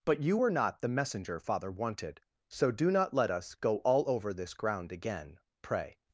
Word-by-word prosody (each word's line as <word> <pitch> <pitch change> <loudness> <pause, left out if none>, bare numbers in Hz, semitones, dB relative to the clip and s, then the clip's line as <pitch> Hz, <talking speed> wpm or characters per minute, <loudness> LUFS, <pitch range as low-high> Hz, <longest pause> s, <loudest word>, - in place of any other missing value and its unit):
"But 150 -2 +3
you 185 +8 +4
were 245 +1 +5
not 150 -6 +1
the - - -1
messenger 115 - -2
father 95 - -3
wanted, 110 +2 -5 0.3
so 125 - +2
do 160 +10 +3
not 190 0 +3
let - - +4
us 90 0 -4
go 105 - +1
all 130 +6 +4
over 105 -5 0
this 90 -1 -8
ground 100 -5 -3
again, 90 -5 -7 0.2
pray. - - -4
115 Hz, 195 wpm, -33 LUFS, 95-145 Hz, 0.3 s, were